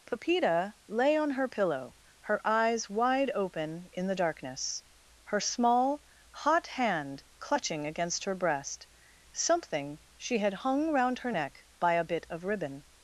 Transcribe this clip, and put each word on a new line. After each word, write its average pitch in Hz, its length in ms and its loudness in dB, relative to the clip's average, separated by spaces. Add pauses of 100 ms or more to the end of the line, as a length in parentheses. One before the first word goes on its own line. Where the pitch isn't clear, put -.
Pepita 214 640 0 (140)
lay 247 280 2
on 302 140 2
her 262 180 0
pillow, 143 460 0 (280)
her 208 220 0
eyes 226 460 2
wide 254 460 2
open 175 580 -4
in 180 140 -2
the 190 80 0
darkness, 151 680 -4 (420)
her 208 140 0
small 247 640 2 (300)
hot 320 340 2
hand 151 560 -2 (160)
clutching 165 480 -2
against 170 400 -4
her 196 80 -2
breast 165 540 -2 (440)
something 151 680 0 (180)
she 240 220 -2
had 196 160 2
hung 277 360 0
round 254 280 2
her 247 120 -4
neck 156 360 -4 (160)
by 175 140 4
a 170 100 4
bit 165 240 -4
of 175 160 -8
ribbon. 156 400 -4 (180)